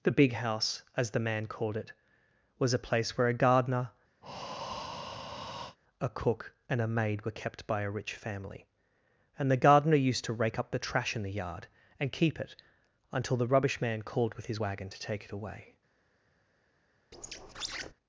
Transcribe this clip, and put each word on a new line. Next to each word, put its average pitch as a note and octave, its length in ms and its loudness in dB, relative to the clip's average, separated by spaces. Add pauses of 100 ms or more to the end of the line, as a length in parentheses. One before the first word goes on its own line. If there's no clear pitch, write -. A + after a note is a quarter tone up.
The F3+ 80 4
"Big C3 220 6
House," A2 480 -2 (140)
as B2 140 0
the B2 100 -2
man A2 260 -2
called G#2+ 300 -4
it, G#2+ 160 -8 (680)
was B2 140 2
a B2 140 0
place A#2 320 0
where A#2+ 100 4
a B2 60 2
gardener, B2+ 560 4 (2000)
a C3 80 -2
cook, - 440 -2 (140)
and B2 140 0
a A2 60 0
maid G#2+ 360 0
were A2 80 -4
kept - 340 -8
by G#2 160 0
a G2+ 80 -4
rich G2+ 260 -8
family, G2 500 -10 (720)
and C#3 120 0
the B2+ 140 4
gardener D3 320 10
used C3 300 2
to A#2 80 -2
rake A2+ 260 0
up - 120 -4
the B2+ 80 -2
trash - 360 -2
in A2 60 -2
the G2 100 -4
yard F2+ 360 -6 (300)
and C#3 140 -2
keep - 260 2
it - 160 -8 (600)
until B2+ 240 0
the A#2+ 100 2
rubbish C3+ 320 4
man A2+ 220 0
called A2+ 320 0
with - 140 -12
his G#2+ 120 -4
wagon G2 320 -4
to - 120 -14
take G#2 260 -6
it - 60 -14
away. G2+ 440 -10 (2250)